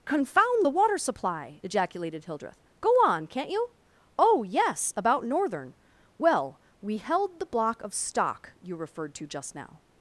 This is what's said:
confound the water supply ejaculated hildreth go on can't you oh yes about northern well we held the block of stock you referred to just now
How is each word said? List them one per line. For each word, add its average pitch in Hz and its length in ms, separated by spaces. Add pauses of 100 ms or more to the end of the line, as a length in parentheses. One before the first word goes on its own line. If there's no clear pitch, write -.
confound 392 600
the 277 60
water 392 280
supply 156 640
ejaculated 175 640
hildreth - 360 (200)
go 403 80 (160)
on 165 220
can't 262 220
you 453 200 (500)
oh 370 240
yes 214 520
about 226 300
northern 233 500 (420)
well 165 420 (220)
we 214 160
held 349 420
the 370 60
block 226 360
of 202 120
stock - 680
you 180 160
referred 156 400
to 151 120
just 143 280
now 147 260 (200)